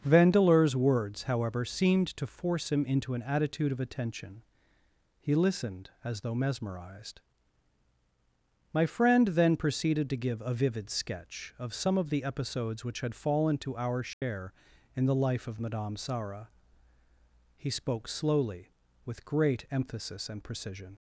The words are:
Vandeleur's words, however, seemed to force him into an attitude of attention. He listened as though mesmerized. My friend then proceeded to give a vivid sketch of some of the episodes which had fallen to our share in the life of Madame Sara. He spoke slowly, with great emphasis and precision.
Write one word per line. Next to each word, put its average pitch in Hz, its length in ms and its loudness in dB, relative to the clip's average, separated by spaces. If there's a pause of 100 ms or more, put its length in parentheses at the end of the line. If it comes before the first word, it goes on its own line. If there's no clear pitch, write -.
Vandeleur's 165 720 8
words, 123 480 2
however, 117 400 -2
seemed 185 440 2
to - 180 -6
force - 460 -4
him 147 140 2
into 131 280 0
an 120 80 -4
attitude 143 500 -2
of 127 80 -4
attention. 113 640 -6 (800)
He 143 160 0
listened 127 560 0 (120)
as 117 180 -6
though 117 120 -4
mesmerized. 101 880 -6 (1500)
My 160 140 4
friend 240 400 4
then 165 300 4
proceeded 151 520 0
to 135 80 -2
give 117 240 -4
a 120 140 -2
vivid 117 340 0
sketch - 680 -8
of 123 140 -8
some 190 260 0
of 165 100 -2
the 143 140 0
episodes 120 600 -4
which 120 180 -6
had 117 120 -4
fallen 151 460 0
to 127 180 -6
our 123 240 -2
share 104 520 -8 (420)
in 127 100 2
the 135 100 4
life 131 320 0
of 110 120 -8
Madame 110 380 -4
Sara. 107 520 -6 (1080)
He - 140 -6
spoke 120 380 -4
slowly, 131 640 0 (340)
with - 200 -8
great 143 440 2
emphasis 131 600 -4
and 104 140 -10
precision. 98 540 -10 (240)